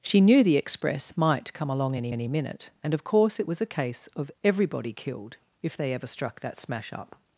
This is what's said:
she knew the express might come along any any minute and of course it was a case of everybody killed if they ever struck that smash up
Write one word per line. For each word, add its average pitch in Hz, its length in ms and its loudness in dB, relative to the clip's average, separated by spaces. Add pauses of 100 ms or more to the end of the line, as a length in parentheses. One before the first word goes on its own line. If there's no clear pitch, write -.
she - 200 4
knew 240 220 8
the 165 140 6
express - 580 -4
might 160 380 0
come 147 160 -6
along 135 260 -2
any 120 180 -4
any 117 180 -4
minute 139 440 -6 (120)
and 156 120 -2
of 151 100 -4
course 214 360 2
it 180 80 -4
was 165 120 -4
a 226 60 0
case 127 500 -6
of 143 140 -6 (140)
everybody 160 480 0
killed 117 460 -10 (240)
if 160 140 -6
they 139 160 -4
ever 127 140 -6
struck - 340 -8
that - 200 -10
smash 117 320 -8
up - 240 -14 (220)